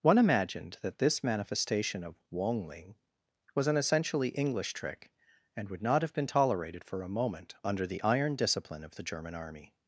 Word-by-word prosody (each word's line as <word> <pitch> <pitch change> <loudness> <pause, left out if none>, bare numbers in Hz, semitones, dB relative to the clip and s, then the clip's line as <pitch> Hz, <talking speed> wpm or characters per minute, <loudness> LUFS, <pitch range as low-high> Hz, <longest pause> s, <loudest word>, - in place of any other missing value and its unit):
One 160 +7 +8
imagined 150 - +4
that - - -5
this 150 +2 +3
manifestation 105 -4 0
of 85 0 -12
"wongling" 90 -1 -4 0.6
was 140 0 +1
an 150 0 +4
essentially 145 -2 +2
English 140 -2 -1
trick, - - -8 0.4
and 105 -2 -7
would 95 +2 -9
not 135 +7 +4
have 165 -1 -2
been 150 -2 0
tolerated 95 - +2
for 95 -1 -7
a 90 - -10
moment 100 -5 -3
under 100 -2 0
the 95 - -7
iron 135 +7 +3
discipline 80 -9 0
of 75 - -16
the - - -10
German 85 +1 -7
Army. 80 -2 -11
105 Hz, 175 wpm, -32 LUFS, 90-140 Hz, 0.6 s, One